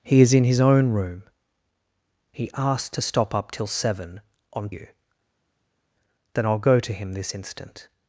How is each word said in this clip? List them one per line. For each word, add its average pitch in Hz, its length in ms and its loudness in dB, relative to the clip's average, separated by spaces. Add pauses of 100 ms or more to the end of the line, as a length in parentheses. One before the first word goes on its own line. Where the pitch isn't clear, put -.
'He 135 180 6
is 123 120 8
in 131 120 4
his 123 140 2
own 131 320 4
room. 95 320 -4 (1080)
He - 240 -8
asked 135 380 -4
to - 80 -6
stop - 340 -2
up 101 160 -4
till 107 160 -8
seven 95 540 -6 (320)
on 104 160 -8
you.' 85 180 -14 (1500)
'Then 113 140 -2
I'll 107 120 0
go 123 200 4
to 113 140 -4
him 95 200 -10
this 95 220 -8
instant.' - 520 -16 (220)